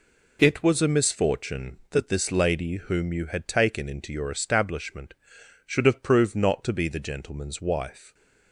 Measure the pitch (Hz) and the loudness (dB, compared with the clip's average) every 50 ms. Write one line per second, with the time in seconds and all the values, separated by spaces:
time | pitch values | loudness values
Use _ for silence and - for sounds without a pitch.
0 | _ _ _ _ _ _ _ - 143 151 147 - - 165 165 - 160 151 151 147 | _ _ _ _ _ _ _ 4 4 4 4 4 2 2 4 4 2 2 2 2
1 | 139 - - - 87 76 67 - - - 71 67 65 65 67 - - _ - - | 2 0 0 0 0 0 0 -2 -4 -8 -8 -8 -8 -10 -14 -16 -20 _ -2 -2
2 | - _ 95 95 - - 92 90 87 87 85 80 87 85 87 95 - - 95 87 | 0 _ -2 -2 -2 0 2 2 4 4 2 0 -2 -6 -6 -6 -4 -4 -2 -2
3 | 87 87 85 85 85 80 - 85 - - - 117 113 113 - - 71 69 69 71 | -2 -2 -4 -4 -4 -4 -6 -8 -8 -2 2 2 2 2 0 -4 -8 -8 -8 -10
4 | - - 76 76 73 69 71 - - _ 120 110 107 92 85 - - - _ 71 | -10 -8 -6 -6 -6 -6 -6 -8 -4 _ 0 0 0 0 -6 -8 -8 -10 _ -14
5 | 67 - - _ _ _ - - - - _ _ _ - - - 120 131 123 - | -16 -16 -20 _ _ _ -20 -20 -20 -20 _ _ _ -4 -2 4 4 4 2 2
6 | - - 131 120 120 104 - 104 101 98 - - - - 107 87 85 80 71 80 | 0 4 4 4 4 2 2 2 2 2 2 2 -2 -4 -2 -2 -2 -2 -2 -6
7 | 69 - 71 67 67 - 71 73 71 71 71 - 90 87 85 73 65 65 - - | -6 -6 -8 -8 -8 -10 -10 -10 -8 -10 -10 -6 -2 -2 -2 -2 -4 -8 -12 -20
8 | - - _ _ _ _ _ _ _ _ | -20 -20 _ _ _ _ _ _ _ _